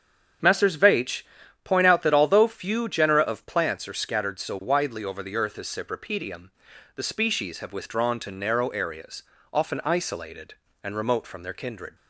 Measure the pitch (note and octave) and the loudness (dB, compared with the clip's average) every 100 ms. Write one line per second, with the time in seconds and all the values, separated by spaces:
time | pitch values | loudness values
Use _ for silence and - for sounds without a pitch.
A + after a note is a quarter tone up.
0 | _ _ _ _ E3+ G3 G3+ D#3 G3 C#3 | _ _ _ _ 2 4 2 6 6 6
1 | B2+ - - - - _ - F#3 F#3 F3 | 0 -8 -12 -20 -20 _ 0 4 6 6
2 | D#3 D3 D3 G3+ A3+ - F3+ A3+ A3+ - | 6 6 6 6 6 0 -6 -4 -4 2
3 | D#3 D3+ B2+ A2 - F3 D#3+ G2 - - | 4 4 2 -2 -2 -2 0 -2 -8 -8
4 | - A2 G2+ F#2+ - G2+ G2 C#3+ C#3+ A2 | -4 -2 -2 -6 -8 -6 0 0 0 -4
5 | G2+ G2 F#2+ G#2+ G#2+ G#2 F#2 - F2+ F#2 | -6 -6 -6 -4 -4 -4 -10 -10 -8 -10
6 | - G#2+ A2 F2 F2+ _ _ - - - | -6 -6 -6 -10 -16 _ _ -20 -16 -8
7 | - - A3 - F#2+ - F#2+ F#2+ - A2 | -6 -2 -2 0 -4 -8 -8 -8 -4 0
8 | A#2+ A#2 - F#2+ G2+ A#2 B2 G#2 F2 D#2 | 0 0 -6 -6 -2 0 0 -2 -6 -6
9 | - - _ _ _ - D#3+ C3+ D3 F3 | -14 -18 _ _ _ -4 -2 -4 -2 -2
10 | - E2+ E2 D#2+ D#2+ - _ _ G2+ G#2 | -2 -8 -10 -14 -16 -20 _ _ -8 -4
11 | A2+ A#2+ - F2+ F2+ - B2+ G2+ E2+ _ | 0 -2 -2 -10 -10 -8 -10 -10 -14 _